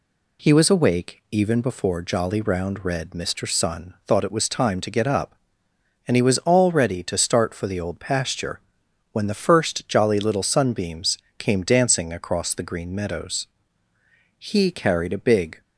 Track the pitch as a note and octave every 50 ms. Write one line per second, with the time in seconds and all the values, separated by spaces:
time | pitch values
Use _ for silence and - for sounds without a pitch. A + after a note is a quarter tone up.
0 | _ _ _ _ _ _ _ _ - D#3 D3 D3+ D#3+ - G3 F3+ D3+ G#2 E2+ F2
1 | F2 - - _ _ _ - G#2+ G#2 G2+ A#2 A#2+ A#2 B2+ - - - G2 F2 E2+
2 | F2 - - F#2+ F2+ F#2 G2+ G#2+ A2 A2 F#2 F2+ F#2+ G2 G2 F#2 F#2 F2+ F2 E2
3 | D#2+ E2+ - E2+ E2+ - - - - - - - - E2+ D#2+ E2 D#2+ F2+ - _
4 | _ - A#2+ G2 G2 G2 G2+ A2 - - - - C3+ A2 F#2+ F#2 - - - A#2+
5 | A2+ C#3 C#3 F#2+ C#2+ _ _ _ _ _ _ _ _ _ _ _ _ _ _ _
6 | _ - B2 B2 B2 C3 B2+ - - E3+ F3 F#3 F#3 F3+ E3 D#3 B2+ G2+ F#2+ F2+
7 | F2 - G2 G2+ - - - A#2+ A2+ - - - - G2 F#2 F2+ E2+ F2 D#2+ _
8 | - - C#3 C3+ C3 - - - - C#2 - - _ _ _ _ _ _ _ _
9 | _ _ _ A2+ G#2 G2+ G2+ - - - E3+ D#3+ D3+ - - - - - - A#2
10 | G#2+ G#2+ G#2+ G#2 G2+ A2 G2+ G2 F#2 - - D3+ C#3 B2+ A2+ - F2+ E2+ E2 D#2+
11 | - - - _ _ _ _ _ - - G#2 F#2+ F2 - - B2+ B2 A2+ - -
12 | E2+ E2 E2+ E2+ - - F2+ E2+ E2+ - - - F2+ - - E2+ E2+ F2 F#2 G2+
13 | G#2 G2 F2+ - - F2 - - - _ _ _ _ _ _ _ _ _ _ _
14 | _ _ _ _ _ _ _ _ - - - G#3 G3 F3+ - - - G#2+ F2+ E2+
15 | E2+ F2+ F#2+ G2 _ B2+ A#2 G2 E2+ D#2+ - - _ _ _